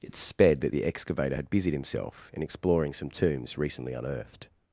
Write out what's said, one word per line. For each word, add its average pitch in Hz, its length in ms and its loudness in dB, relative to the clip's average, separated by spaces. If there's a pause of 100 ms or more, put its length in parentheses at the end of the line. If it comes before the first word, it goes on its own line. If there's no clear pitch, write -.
It - 140 -14
sped 78 480 6
that 71 120 0
the 71 140 0
excavator 71 520 -2
had 67 160 -6
busied 92 220 0
himself - 600 -6
in 76 80 -6
exploring 78 500 2
some - 180 -6
tombs 71 460 0
recently 64 360 -2
unearthed. 62 560 -8 (240)